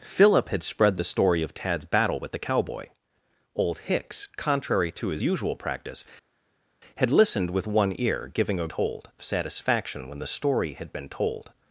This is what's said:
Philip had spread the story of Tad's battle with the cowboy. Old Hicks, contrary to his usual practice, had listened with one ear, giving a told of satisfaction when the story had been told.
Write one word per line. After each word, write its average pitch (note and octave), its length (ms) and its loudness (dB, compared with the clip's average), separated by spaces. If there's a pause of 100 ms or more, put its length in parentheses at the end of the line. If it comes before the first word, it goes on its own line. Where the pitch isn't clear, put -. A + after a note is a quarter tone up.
Philip G3 460 4
had F#2 140 -2
spread G#2 340 2
the F2 60 -2
story F2 400 2
of D#2 100 -6
Tad's E2+ 320 -4
battle G2 340 0
with D2 120 -8
the - 80 -8
cowboy. F2 480 -2 (680)
Old F2 220 0
Hicks, - 580 -4
contrary A#2 580 0
to - 160 -4
his D#2+ 140 -2
usual A2+ 360 0
practice, C2 480 -8 (920)
had A#2+ 140 2
listened B2+ 380 4
with F2+ 160 0
one G#2 320 2
ear, C#2+ 340 -2
giving G2 280 0
a E2+ 80 -2
told D2+ 500 -4
of - 80 -14
satisfaction E2+ 880 -2
when C#2+ 100 -10
the C#2+ 80 -6
story A2 460 -2
had D#2+ 180 -10
been C#2+ 160 -8
told. C#2 460 -4 (180)